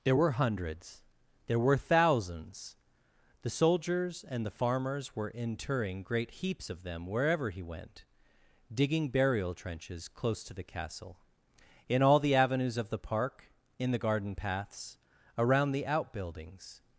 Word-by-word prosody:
There 130 -1 +5
were 160 +3 +5
hundreds, 90 - -3 0.5
there 115 0 +2
were 135 +4 +6
thousands. 125 - +2 0.6
The - - -4
soldiers 175 +1 +1
and 120 -4 -4
the 105 - -5
farmers 130 +4 -2
were 105 -1 -4
interring 115 -3 -4
great 115 +4 -2
heaps 185 +1 -5
of 90 0 -9
them 85 -1 -8
wherever 130 - +1
he 95 0 -10
went, 85 -2 -13 0.7
digging 145 +3 +2
burial 120 -9 +2
trenches 85 0 -10
close 115 -3 -3
to - - -12
the - - -9
castle, - - -10 0.7
in 125 +2 +3
all 140 +2 +9
the 145 -2 +3
avenues 130 -2 +3
of 115 -2 -3
the 110 - -3
park, - - -4 0.3
in 125 0 -1
the 120 - +2
garden 110 -4 -1
paths, 95 +2 -6 0.4
around 135 +4 +4
the 140 - -2
outbuildings. 95 - -5
120 Hz, 145 wpm, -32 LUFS, 95-140 Hz, 0.7 s, all